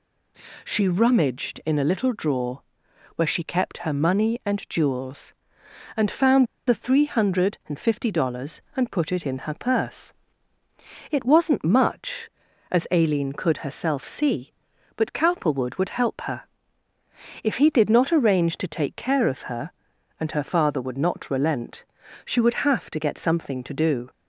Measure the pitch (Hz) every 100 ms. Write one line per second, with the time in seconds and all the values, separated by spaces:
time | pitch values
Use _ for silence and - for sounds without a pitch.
0 | _ _ _ - - - - - 196 175
1 | 233 240 143 123 - - - 151 139 180
2 | 262 214 156 131 123 131 _ _ _ _
3 | - - 160 - - 175 - - 160 143
4 | 160 190 220 233 - 202 - - 147 127
5 | 131 135 - _ _ _ - - - -
6 | 214 - 262 269 247 _ - 233 - 269
7 | 294 - 208 180 185 - - 156 - 214
8 | 233 170 131 123 143 - _ - 247 -
9 | - 180 143 131 - 147 240 247 120 -
10 | - _ _ _ _ _ _ _ - -
11 | - 302 233 311 330 - 165 233 - -
12 | - - - _ _ _ _ 175 - 175
13 | 160 147 139 143 170 156 139 - 165 143
14 | - - 294 151 127 _ _ _ _ -
15 | - - 330 349 175 135 123 - 185 -
16 | 247 - - 123 - _ _ _ _ _
17 | _ _ - - 226 - 302 262 208 226
18 | 262 330 233 190 170 - - - 151 -
19 | - 277 190 135 - 120 156 _ _ _
20 | _ _ 156 151 139 175 151 139 131 123
21 | 165 - - 135 151 131 - - _ _
22 | - - - - 233 - 285 262 - 151
23 | 151 - - 165 - 127 123 139 160 127
24 | 123 _